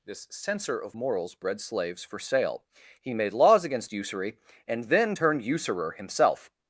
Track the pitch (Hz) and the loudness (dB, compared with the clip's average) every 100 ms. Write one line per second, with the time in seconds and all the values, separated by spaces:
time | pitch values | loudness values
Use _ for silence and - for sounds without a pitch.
0 | - 98 - - - 202 - 117 104 113 | -14 -14 -14 -10 -6 -4 -4 -4 -6 -6
1 | 131 101 87 - 92 104 - 110 87 90 | -2 -2 -4 -6 -4 -4 -4 -4 -4 -6
2 | - 104 - 135 92 57 _ _ - - | -12 -12 0 2 2 -4 _ _ -20 -12
3 | 131 113 104 107 170 220 170 127 - 104 | -6 -2 0 6 8 8 4 -4 -4 -6
4 | 101 98 98 - _ - - 117 117 175 | -6 -6 -6 -8 _ -18 -6 -6 2 2
5 | 226 196 160 151 110 160 - 92 80 - | 2 2 0 0 -2 -2 -2 -2 -4 -6
6 | 98 - 135 67 - _ | -10 4 4 4 -10 _